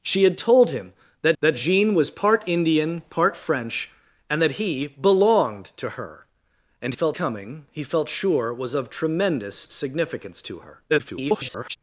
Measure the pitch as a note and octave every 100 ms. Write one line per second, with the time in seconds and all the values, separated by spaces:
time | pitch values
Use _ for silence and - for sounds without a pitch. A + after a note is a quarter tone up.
0 | - G3 F#3+ E3+ - B3+ A#3 B2+ F#2 _
1 | _ _ D#3+ E3 D3+ B2+ C3 F#3+ G#3+ F#3+
2 | C#3+ - G#3 A3 G3+ F3 E3 D#3 D#3 E3+
3 | - - F3+ - - C#3 A#2 - - _
4 | _ _ _ D3+ D#3+ C3+ G#3+ C3+ C#3+ C3+
5 | F3 F#3+ G#3 A3 B2+ G#2 F#2 - A#2 -
6 | F#2 D#2 _ _ _ _ _ _ B2 A#2+
7 | D#3+ - D#3+ A2 G2 D#3 C#3 D3+ C#3+ E3
8 | D3 - F#3+ D3+ A2+ A#2+ B2+ C3+ B2 -
9 | D#3+ D#3+ G3 C#3+ G2+ - - - C#3 C#3+
10 | D#3+ A#2+ G2 E2+ - F2 - D2+ _ D3+
11 | - G2 C3+ - C#3 - - -